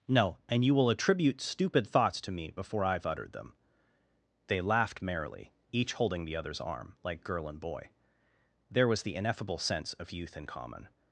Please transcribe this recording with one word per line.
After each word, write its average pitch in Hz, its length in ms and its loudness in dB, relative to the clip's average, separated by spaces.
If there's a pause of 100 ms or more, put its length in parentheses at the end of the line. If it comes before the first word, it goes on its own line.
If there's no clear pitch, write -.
"No; 117 300 6 (120)
and 123 160 4
you 139 80 6
will 135 160 6
attribute 151 520 4
stupid 160 460 2
thoughts 117 340 4
to - 100 -8
me 85 200 -6
before 98 320 -4
I've 92 220 0
uttered 62 280 -4
them." 58 200 -12 (920)
They 95 140 0
laughed 107 400 0
merrily, 80 500 -6 (200)
each 120 220 0
holding 90 320 -2
the 78 100 -6
other's 78 240 -6
arm, 62 440 -8
like 87 200 -6
girl 85 240 -4
and 73 120 -10
boy. 80 300 -8 (840)
There 123 160 4
was 110 140 2
the 87 140 -6
ineffable 98 420 -2
sense - 360 -4
of - 180 -12
youth 85 260 -8
in 76 100 -10
common. 58 420 -12 (240)